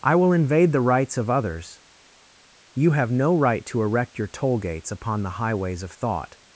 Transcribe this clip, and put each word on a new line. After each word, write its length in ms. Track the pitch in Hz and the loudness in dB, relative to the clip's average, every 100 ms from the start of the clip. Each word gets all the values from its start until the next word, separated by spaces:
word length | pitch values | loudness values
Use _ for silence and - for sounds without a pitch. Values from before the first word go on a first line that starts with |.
I 120 | 135 | 4
will 160 | 175 180 | 4 4
invade 400 | 175 143 151 175 | 4 4 4 4
the 100 | 143 | 4
rights 360 | 123 127 135 - | 2 2 0 -4
of 120 | 110 | -2
others. 520 | 131 107 82 82 - _ _ _ _ _ _ _ _ _ | -2 -2 -8 -12 -20 _ _ _ _ _ _ _ _ _
You 180 | 127 165 | 0 2
have 200 | 147 117 | 2 0
no 240 | 123 143 | 2 2
right 300 | 175 135 113 - | 2 2 0 -2
to 140 | 120 | -2
erect 360 | 107 117 123 - | 0 0 -2 -6
your 100 | 104 | -8
toll 300 | - 135 120 | -4 -2 -2
gates 340 | 95 82 - | -4 -8 -10
upon 300 | 101 117 107 | -10 -4 -4
the 100 | 98 | -4
highways 520 | 90 113 107 92 90 | -4 -4 -2 -4 -6
of 80 | 92 | -10
thought. 460 | - 120 85 - - _ | -6 -4 -4 -8 -18 _